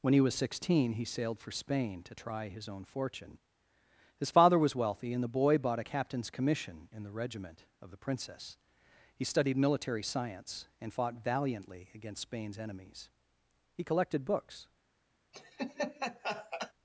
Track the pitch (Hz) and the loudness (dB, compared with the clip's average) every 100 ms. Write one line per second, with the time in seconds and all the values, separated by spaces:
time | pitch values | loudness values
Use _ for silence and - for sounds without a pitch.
0 | 131 139 135 - 131 - - 170 123 107 | 6 6 6 2 -4 -4 2 4 4 0
1 | 117 - 117 110 - - - 139 117 90 | -4 -2 -4 -4 -8 -10 -2 0 0 -6
2 | 87 - 117 110 107 95 107 98 95 135 | -12 -12 -6 -6 -6 -8 -10 -10 -8 -4
3 | 135 - - - _ _ _ _ _ _ | -4 -6 -16 -18 _ _ _ _ _ _
4 | _ _ 139 175 175 175 147 127 113 104 | _ _ 4 8 10 8 4 4 0 0
5 | 120 123 120 127 139 151 127 117 110 139 | -2 -2 0 2 4 4 4 -2 -2 -4
6 | - 127 110 - 131 151 - 82 76 110 | -2 -4 -6 -2 0 0 -4 -14 -14 -12
7 | 104 107 120 110 90 78 - _ 90 98 | -10 -6 -6 -6 -10 -14 -20 _ -18 -8
8 | - 131 - - - - _ _ _ - | -4 -4 -6 -12 -16 -18 _ _ _ -20
9 | - _ 127 - 139 131 139 143 - 113 | -20 _ 0 2 4 4 4 2 0 -4
10 | - 135 120 95 - - - _ 113 - | -2 -4 -4 -8 -12 -14 -14 _ -8 -2
11 | 120 120 113 127 143 113 95 92 92 110 | -2 -2 -2 0 0 -2 -8 -14 -16 -14
12 | 107 98 - 117 107 101 110 95 95 - | -12 -10 -8 -6 -6 -6 -8 -10 -14 -18
13 | - _ _ _ _ _ _ - 175 165 | -20 _ _ _ _ _ _ -12 0 0
14 | 180 151 135 196 - - - _ _ _ | 2 0 0 -2 -2 -20 -20 _ _ _
15 | _ _ _ - - - 277 - 190 - | _ _ _ -20 -20 -8 -8 -4 -6 -4
16 | 247 - - 214 - - 208 _ | -8 -6 -6 -6 -8 -8 -8 _